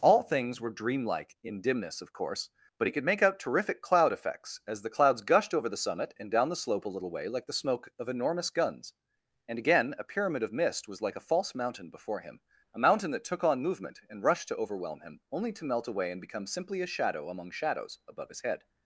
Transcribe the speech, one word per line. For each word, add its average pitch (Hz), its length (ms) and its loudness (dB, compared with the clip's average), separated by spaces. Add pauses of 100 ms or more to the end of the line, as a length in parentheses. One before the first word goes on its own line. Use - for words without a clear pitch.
All 190 220 8
things 123 360 0
were 113 120 -4
dreamlike 107 720 -2
in 107 180 -8
dimness, 110 400 0
of 90 100 -14
course, - 380 -6 (300)
but 110 80 4
he - 40 2
could 143 120 -2
make 202 180 2
out 190 160 6
terrific 156 460 -2
cloud 165 280 6
effects, - 540 -6
as 104 160 -6
the 110 80 -6
clouds 131 320 4
gushed 175 320 4
over 120 160 0
the 90 80 -4
summit 98 400 -4
and 107 140 -8
down 117 180 4
the 175 60 -2
slope 104 300 -2
a 107 40 -2
little 92 220 -4
way 80 160 -6
like 120 180 -6
the - 80 -10
smoke - 460 -2
of 120 100 -4
enormous 143 400 -2
guns; 101 460 -2 (520)
and 117 120 -4
again 139 400 4
a 107 40 -8
pyramid 175 380 -2
of 107 100 -2
mist 139 360 -2
was 98 160 -8
like 101 120 -2
a - 120 -12
false 175 260 0
mountain 120 380 -6
before 101 300 -6
him, 78 200 -16 (320)
a 107 60 -10
mountain 175 320 4
that 117 120 -4
took - 200 -4
on 143 180 4
movement 160 480 -4
and 104 140 -10
rushed 165 240 2
to - 100 -4
overwhelm 90 440 -6
him, 78 180 -16 (120)
only 208 220 -4
to 170 120 -12
melt 120 220 -2
away 95 240 -2
and 90 80 -6
become 98 280 -8
simply 180 340 -6
a 180 60 -2
shadow 85 420 -2
among 90 220 -8
shadows - 560 -4
above - 220 -10
his - 120 -12
head. 113 220 -4 (220)